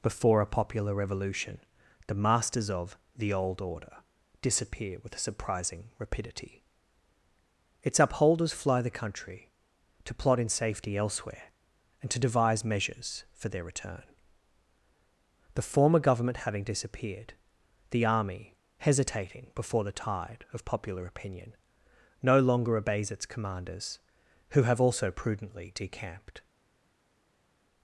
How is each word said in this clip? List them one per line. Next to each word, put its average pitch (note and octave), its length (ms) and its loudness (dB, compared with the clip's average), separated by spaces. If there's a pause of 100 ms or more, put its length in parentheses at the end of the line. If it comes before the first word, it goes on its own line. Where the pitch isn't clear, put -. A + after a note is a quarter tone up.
Before A2 400 4
a G2+ 60 0
popular G#2 480 0
revolution G2 640 -2 (480)
the G#2 80 -2
masters A2 560 2
of F2+ 260 -4 (180)
"the G#2+ 160 -2
old F#2+ 300 0
order" E2+ 360 -8 (440)
disappear A2 640 -2
with A2+ 100 -14
a - 60 -10
surprising F#2 800 -4
rapidity. - 640 -8 (1200)
Its - 160 2
upholders D#3+ 520 6
fly B2+ 300 2
the A#2+ 80 -2
country, - 600 -10 (540)
to - 100 -8
plot B2+ 240 4
in A#2 100 0
safety G#2+ 480 -2
elsewhere - 520 -2 (520)
and A#2 80 -6
to B2+ 100 -2
devise A2+ 460 4
measures - 680 -4
for - 180 -8
their F#2+ 140 -4
return. E2+ 400 -10 (1500)
The C3 80 -4
former D3+ 380 4
Government B2 380 2
having G2+ 260 -4
disappeared, G#2 720 -8 (540)
the A#2 160 2
army, A2 500 0 (220)
hesitating B2+ 800 0
before - 280 0
the G2 80 -4
tide G2 640 -6
of A#2 100 -10
popular F#2 420 -6
opinion, F2+ 520 -14 (680)
no C3 160 8
longer B2 380 4
obeys G#2 340 -2
its - 140 -10
commanders, F#2 760 -8 (520)
who C#3+ 120 6
have A#2 160 2
also A#2+ 320 4
prudently G2+ 640 -6
decamped. - 680 -12 (1400)